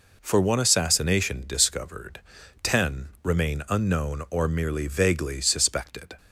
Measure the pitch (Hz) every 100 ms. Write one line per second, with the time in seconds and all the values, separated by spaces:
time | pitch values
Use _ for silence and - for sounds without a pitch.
0 | _ _ - 104 95 117 120 - 82 -
1 | 78 98 - 65 64 64 - - - -
2 | - - - - - - - 120 82 67
3 | 69 - 90 85 78 73 71 104 104 82
4 | 73 71 - 85 82 82 80 76 73 73
5 | 95 80 69 67 - - - - - -
6 | - - _